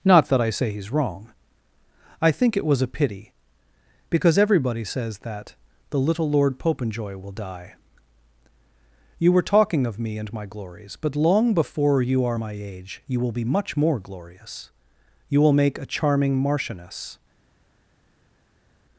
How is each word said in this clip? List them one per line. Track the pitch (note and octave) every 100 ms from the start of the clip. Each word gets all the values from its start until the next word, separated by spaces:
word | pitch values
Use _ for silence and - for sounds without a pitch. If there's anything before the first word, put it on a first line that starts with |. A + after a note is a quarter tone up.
Not | F#3+ F3+ -
that | B2+
I | A2+
say | - A#2
he's | G#2 G2+
wrong. | D3 A#2+ F2+ A2 _ _ _ _ _ _ _ - -
I | E3
think | - B3 -
it |
was | D#3 C3
a | B2+
pity, | - C3+ G2 - _ _ _ _ _ _ _ _
because | E3 E3+ D#3+
everybody | G#3 F#3+ B2+ A#2
says | A2 C3+ A2+ G#2+
that | A#2 G#2 - _ _ _ _
the | C#3+
little | C#3 E3 D#3
Lord | D3 C#3+ C3
Popenjoy | E3 D#3 A#2 A2 G#2 G2
will | G2
die. | G2 G2 F2+ F2+ - _ _ _ _ _ _ _ _ _ _ _ _ _ -
You | E3+
were | F3+
talking | F3 G#3 - D3+
of | A#2+ G#2
me | A2+ G#2+
and | G#2
my | A2 G2+
glories, | G#2+ F#2 F2+ G2+ -
but | D#3
long | C#3+ D#3+ G3+ A#3+
before | F3+ C#3+ - D3 C#3
you | B2 C3
are | B2 A#2
my | A2 G#2
age | G2+ F#2 F#2 - -
you | B2
will | B2
be | A2+
much | A#2 D#3+ G3 -
more | D#3 B2+
glorious. | F#2+ F#2+ E2+ F2+ G#2 - - _ _ _ _ _ _
You | C#3
will | D3+
make | C#3 C#3+ -
a | C3+
charming | - D3 C#3+ C#3 C3+
Marchioness." | C#3 C#3+ - F#2 F2 - - - _ _ _ _ _ _ _ _ _ _ _ _ _ _ _ _ _